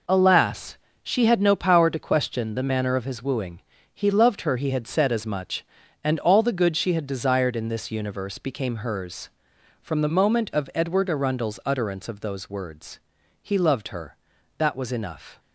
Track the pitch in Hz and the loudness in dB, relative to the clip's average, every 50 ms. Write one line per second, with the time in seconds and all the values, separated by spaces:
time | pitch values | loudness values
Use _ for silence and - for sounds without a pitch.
0 | _ - 190 190 185 190 185 165 120 101 - - - - - _ _ _ _ _ | _ 2 4 6 6 8 6 6 4 4 -2 -8 -12 -16 -18 _ _ _ _ _
1 | _ - - 254 240 220 240 185 202 202 202 202 - 185 180 170 165 165 156 156 | _ -6 0 2 4 4 4 4 4 2 2 2 4 4 6 6 6 4 2 -2
2 | - - - 151 - - - 127 113 110 107 127 131 135 135 131 127 131 127 131 | -2 2 0 2 2 0 -4 -4 -2 -2 -2 -2 -2 0 0 0 0 0 0 0
3 | 110 135 127 113 120 135 131 113 95 87 85 85 _ _ _ _ _ _ _ - | -2 -4 -8 -6 -4 -2 -2 -2 -2 -6 -8 -14 _ _ _ _ _ _ _ -2
4 | 208 202 196 202 226 247 208 - - 165 127 120 143 139 127 127 113 - - 160 | 0 2 4 6 4 4 2 0 -2 -2 -2 0 0 -2 -2 -2 -4 -2 0 0
5 | 147 127 120 107 - 113 104 95 92 _ - - _ _ _ - - _ _ _ | 2 2 2 0 -2 -4 -6 -6 -6 _ -10 -10 _ _ _ -20 -20 _ _ _
6 | - 151 156 - - 170 190 214 208 240 202 170 180 175 160 - - 185 170 165 | -2 -2 -2 2 4 4 4 4 4 2 0 2 0 0 0 0 -2 -2 -2 -2
7 | 151 131 139 120 113 131 127 131 127 127 117 117 113 113 113 110 - - 110 110 | -2 -4 -6 -2 0 0 2 2 2 0 0 -2 -4 -2 -4 -4 -4 -6 -6 -4
8 | 104 104 98 101 95 98 - - - 135 - - 139 123 120 110 107 120 107 98 | -4 -4 -6 -6 -8 -8 -10 -8 -10 -10 -6 -4 -4 -4 -4 -4 -4 -4 -4 -4
9 | 92 87 - - - - _ _ _ _ _ _ _ _ _ _ _ - 160 151 | -6 -8 -12 -14 -16 -18 _ _ _ _ _ _ _ _ _ _ _ -4 -2 -2
10 | 151 151 160 180 196 214 226 233 226 - - 151 139 - - 165 165 165 165 190 | 0 0 2 2 2 2 2 0 -2 0 -2 -4 -4 -2 -4 -4 -2 0 0 0
11 | 190 180 160 139 139 131 131 123 123 107 104 - _ 131 139 131 117 101 98 98 | 0 0 -2 0 0 -2 0 -2 -2 -4 -4 -6 _ -2 -2 0 -2 -2 -4 -6
12 | - - 107 101 - 107 98 95 - - 101 101 92 82 80 78 - - - _ | -8 -10 -10 -6 -6 -6 -6 -6 -8 -8 -8 -8 -6 -8 -12 -14 -18 -20 -20 _
13 | _ _ _ _ _ _ _ _ _ - 208 190 180 165 139 113 - - - 87 | _ _ _ _ _ _ _ _ _ -2 0 2 2 2 2 0 -4 -10 -10 -10
14 | 80 73 - _ _ _ _ _ _ _ _ _ 156 151 - 131 131 113 127 113 | -10 -10 -16 _ _ _ _ _ _ _ _ _ -2 -2 -2 -4 -6 -4 -4 -4
15 | 107 87 80 - - - - _ _ _ | -4 -6 -8 -12 -18 -20 -20 _ _ _